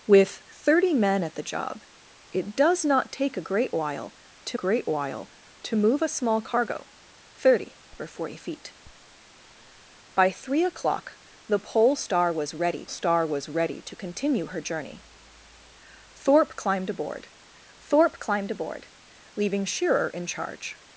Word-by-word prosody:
With 195 -2 +7
thirty 340 +4 +4
men 195 -7 +3
at 160 -1 -6
the - - -6
job - - -6 0.5
it 195 +3 -4
does 340 +5 +4
not 275 -3 +3
take 275 -4 -2
a - - -2
great 200 +8 -1
while 150 -3 -3 0.3
to 245 - -3
great 230 0 0
while 145 -3 -3 0.3
to 225 - -2
move 220 +8 +4
a 320 - +2
small 225 -5 +1
cargo 240 +1 -2 0.5
thirty - - +3 0.2
or - - -8
forty - - -8
feet. - - -11 1.4
By 190 0 +6
three 275 - -1
o'clock 365 -1 -2 0.3
the 205 -1 +2
Pole 225 +6 +4
Star 175 -9 +1
was 150 -2 -3
ready 175 +2 -2
Star 170 -2 +1
was 145 -2 -3
ready 165 +2 -2
to - - -12
continue 195 +11 -2
her - - -7
journey. - - -7 1.1
Thorpe 290 +1 +4
climbed 195 -2 -1
aboard - - -7 0.5
thorpe 315 +2 +4
climbed 205 -2 -2
aboard, - - -7 0.5
leaving 200 -1 0
Shearer 335 - +1
in 175 0 -8
charge. 170 - -6
205 Hz, 145 wpm, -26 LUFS, 175-275 Hz, 1.4 s, With